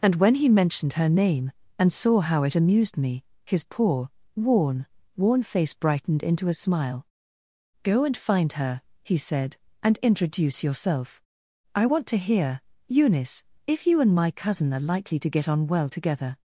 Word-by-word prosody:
And 195 -4 +5
when 200 +8 +5
he 285 -1 +3
mentioned 175 - +3
her 160 0 +1
name, 160 -7 +2 0.3
and 180 -2 +4
saw 230 +4 +4
how 155 -3 0
it 140 0 -1
amused 195 +5 +3
me, 130 -2 -3 0.2
his 180 -5 0
poor 160 - -1 0.3
worn 175 - +1 0.3
worn 235 +7 +2
face 175 -8 -1
brightened 150 0 -1
into 170 +2 -1
a 170 - +1
smile. 150 -7 -1 0.8
"Go 215 +7 +2
and 275 -4 -1
find 180 -8 0
her," 130 -3 -4 0.2
he 180 - -1
said, 140 -2 -3 0.3
"and 220 0 +3
introduce 170 - +1
yourself. 145 -2 -2 0.5
I 210 +3 +3
want 295 +4 +1
to 225 - 0
hear, 180 - -1 0.3
Eunice, 245 - +2 0.2
if 310 +4 -3
you 340 -2 +5
and 225 -9 +5
my 170 -1 +2
cousin 170 -4 -1
are 145 +6 -3
likely 185 -4 -3
to 155 +3 -3
get 150 0 -2
on 155 0 +1
well 160 -3 -1
together." 140 -5 -4
170 Hz, 170 wpm, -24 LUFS, 145-210 Hz, 0.8 s, And